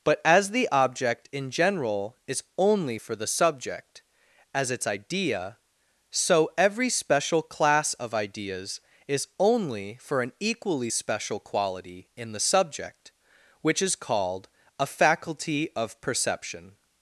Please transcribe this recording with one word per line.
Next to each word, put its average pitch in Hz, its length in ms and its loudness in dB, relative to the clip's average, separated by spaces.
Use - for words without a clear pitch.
But 151 220 4
as 196 260 6
the 240 200 0
object 127 600 0
in 135 200 -6
general 120 640 0
is 135 160 -4
only 185 400 2
for 107 200 -8
the 104 120 -6
subject, 135 720 -2
as 135 180 -2
its 117 160 -4
idea, 104 720 -4
so 156 480 4
every 208 320 2
special 147 520 2
class 151 520 2
of 117 200 -8
ideas 101 680 -6
is 139 200 -2
only 139 640 0
for 131 220 -2
an 123 180 -4
equally 185 500 -2
special 107 520 -4
quality 92 760 -4
in 113 160 -12
the 104 80 -8
subject, 147 720 0
which 156 200 2
is 190 140 0
called 95 520 -4
a 139 80 0
faculty 160 880 0
of 113 260 -4
perception. 95 720 -4